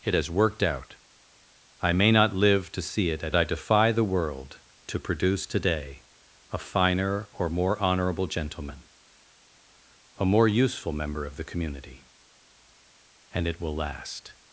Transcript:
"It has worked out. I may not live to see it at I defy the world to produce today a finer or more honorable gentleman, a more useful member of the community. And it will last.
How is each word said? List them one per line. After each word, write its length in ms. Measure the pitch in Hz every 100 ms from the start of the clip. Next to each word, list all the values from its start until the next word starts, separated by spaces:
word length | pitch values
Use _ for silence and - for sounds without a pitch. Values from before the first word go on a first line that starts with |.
"It 100 | -
has 180 | 87 78
worked 320 | 87 107 -
out. 320 | 92 67 - - _ _ _ _ _ _ _ _
I 120 | 87
may 180 | 90 104
not 240 | 110 110
live 360 | 95 101 101 92
to 80 | -
see 280 | - - 87
it 140 | 78
at 120 | 80
I 80 | 85
defy 480 | 82 85 - 107 113
the 140 | 113
world 560 | 107 92 80 67 67 - _ _ -
to 120 | 87
produce 480 | - 82 90 98 -
today 560 | 101 90 80 71 69 _ _ _ _ _
a 80 | -
finer 720 | - 98 92 90 98 101 107
or 160 | - 85
more 280 | 85 90 104
honorable 480 | 95 92 92 87 92
gentleman, 600 | - 78 - 71 67 - _ _ _ _ _ _ _ _ _ _ _ _ -
a 80 | 95
more 220 | 104 113
useful 440 | 107 131 - 85
member 320 | 76 76 73 71
of 100 | 73
the 80 |
community. 600 | 80 85 82 71 71 65 - _ _ _ _ _ _ _ _ _ _ _ _
And 140 | 92 85
it 120 | 80
will 160 | 80 76
last. 580 | 76 - - - - - _